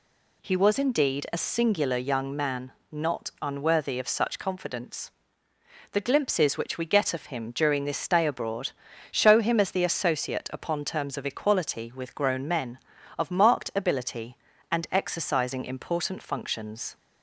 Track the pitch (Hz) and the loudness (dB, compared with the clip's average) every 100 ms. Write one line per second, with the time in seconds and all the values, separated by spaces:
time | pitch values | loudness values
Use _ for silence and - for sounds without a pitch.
0 | _ _ _ _ - 185 202 214 277 233 | _ _ _ _ -2 4 4 4 2 4
1 | 139 135 - - - - 240 180 135 127 | 2 0 -4 -6 -4 0 2 2 0 0
2 | 127 135 139 143 139 127 127 _ _ 151 | 0 0 0 -4 -2 -4 -8 _ _ -4
3 | 160 - - _ 147 139 151 160 147 127 | -4 -4 -8 _ -6 -2 2 2 0 -4
4 | 123 - - - 196 185 202 240 247 - | -4 -2 -2 -2 -6 -6 -8 -8 -8 -12
5 | - _ _ _ _ _ _ - - 202 | -14 _ _ _ _ _ _ -20 -4 -2
6 | 202 285 269 - 147 - 147 - 165 202 | 2 2 2 2 2 2 -4 -4 2 2
7 | - 160 - 123 113 - 151 143 143 139 | 2 -6 -6 -8 -6 0 2 2 0 -4
8 | - 170 160 131 113 113 135 - - - | 0 2 2 -2 -4 -4 -8 -12 -20 -20
9 | - - 214 220 214 233 196 185 175 - | -8 4 6 8 6 2 2 2 0 2
10 | 180 156 - 117 - - - 147 147 156 | 0 0 -2 -4 -6 -8 -4 -4 -2 -4
11 | 143 139 135 - 208 196 160 - 117 127 | -4 -4 -6 -2 2 2 0 -6 -8 -8
12 | 127 - 139 131 143 170 127 123 _ - | -10 -2 0 0 -2 -2 -4 -10 _ -20
13 | - - 160 180 214 - - 202 185 139 | -14 -6 -2 6 6 6 -2 -2 0 -2
14 | - 120 113 - _ _ _ 165 160 196 | -2 -6 -8 -12 _ _ _ -4 0 -2
15 | - - - 139 123 131 127 127 - 170 | -2 -8 0 0 0 -4 -6 -10 -4 -4
16 | - 180 - 131 - - 107 110 - - | -4 -8 -6 -6 -4 -8 -8 -10 -12 -14
17 | _ _ | _ _